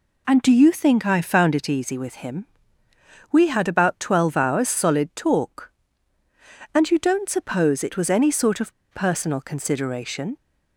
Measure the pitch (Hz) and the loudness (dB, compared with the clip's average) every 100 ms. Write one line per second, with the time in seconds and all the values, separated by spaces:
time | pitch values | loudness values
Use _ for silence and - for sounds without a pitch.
0 | _ _ - 269 254 240 302 - 302 240 | _ _ 0 2 4 6 6 6 2 2
1 | 202 190 170 185 170 147 - 139 123 127 | 2 -2 2 2 2 0 -2 -4 -4 -8
2 | 127 - 127 143 226 _ _ _ _ _ | -10 -10 -12 -12 -14 _ _ _ _ _
3 | _ - _ 302 349 233 196 180 175 - | _ -20 _ 2 2 0 0 2 0 0
4 | - 185 165 156 131 156 247 - 175 147 | -2 0 2 0 0 0 -2 0 0 0
5 | 147 - 330 196 123 - - _ _ _ | -2 -4 -2 0 -2 -12 -20 _ _ _
6 | _ _ _ _ - - - 302 320 330 | _ _ _ _ -20 -20 -4 0 2 0
7 | 359 392 392 - - 190 156 139 - - | 0 -2 -4 -8 -4 0 0 0 -4 -6
8 | 175 190 294 - 233 196 220 _ _ - | -2 2 0 0 -2 -2 -8 _ _ -4
9 | 190 175 160 135 - 147 - 139 135 123 | -2 -2 -4 -6 -6 -10 -4 -4 -4 -6
10 | 117 - 151 294 _ _ _ | -10 -10 -10 -10 _ _ _